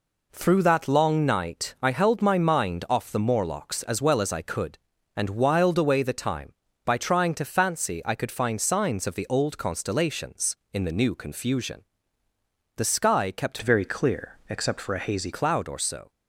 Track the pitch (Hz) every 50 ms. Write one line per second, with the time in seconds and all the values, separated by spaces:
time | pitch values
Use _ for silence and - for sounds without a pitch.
0 | _ _ _ _ _ _ _ - - 170 180 196 175 175 165 156 - - 135 147
1 | 160 156 156 156 151 135 110 95 87 82 85 _ - - - _ - 131 127 151
2 | 190 220 240 208 208 202 196 180 165 160 160 143 110 92 87 85 - - 123 117
3 | - - - 107 107 117 123 113 95 82 71 73 - - - - - - 117 107
4 | 131 156 151 113 101 - 90 80 - - - 113 92 71 - _ _ _ _ _
5 | _ _ _ 101 104 95 98 113 127 139 156 170 180 180 170 175 160 143 139 135
6 | 135 127 123 - - - 85 73 69 - _ _ _ _ _ _ _ - 120 123
7 | - - 180 180 180 170 156 - 147 - - - 185 190 170 - - - 87 85
8 | - - 110 - - 117 - - 127 117 110 107 - - 180 196 214 175 113 92
9 | - - 87 - 95 - 127 131 143 151 - - - 95 82 - - - 98 139
10 | 170 156 - - - 64 - - - - - _ _ _ - 101 95 82 80 95
11 | 127 120 87 - - 73 - - - 120 135 127 113 - - - _ _ _ _
12 | _ _ _ _ _ _ _ _ _ _ _ _ _ _ _ - 113 - - -
13 | - 220 226 147 101 95 - - 143 - - - 110 117 120 104 92 - - -
14 | - 135 92 76 - - - _ _ - 107 - - 123 110 - - - 98 90
15 | - - 104 95 90 90 - - 147 151 170 123 87 76 69 69 - - - 64
16 | - - _ _ _